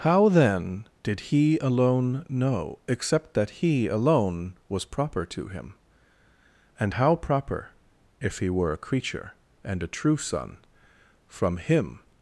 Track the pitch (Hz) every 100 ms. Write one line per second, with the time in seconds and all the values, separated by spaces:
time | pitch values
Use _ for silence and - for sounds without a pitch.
0 | 156 185 214 175 127 95 90 92 - _
1 | - 101 - 147 151 156 135 123 127 127
2 | 127 131 - 131 131 110 - - - 123
3 | - 156 - - 104 - 170 143 110 107
4 | 127 156 98 85 90 - _ 98 - -
5 | 143 92 85 - 76 95 58 - _ _
6 | _ _ _ _ _ _ _ - 104 113
7 | 139 165 - 139 - 87 - _ _ _
8 | _ _ - - 92 90 85 78 - 131
9 | - - - - _ _ - 92 85 -
10 | 156 151 - 78 55 - _ _ _ _
11 | _ _ _ - 92 87 - 160 80 -
12 | _ _